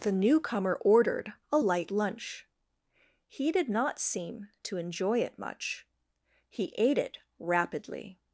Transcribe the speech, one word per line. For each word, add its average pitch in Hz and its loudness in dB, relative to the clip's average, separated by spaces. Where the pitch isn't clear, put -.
The 208 0
newcomer 196 2
ordered 214 4
a 302 4
light 180 2
lunch. - -4
He 285 -2
did 320 0
not 220 -2
seem 202 -6
to - -6
enjoy 185 -2
it - -2
much. - -10
He - -6
ate 254 4
it - -4
rapidly. 175 -4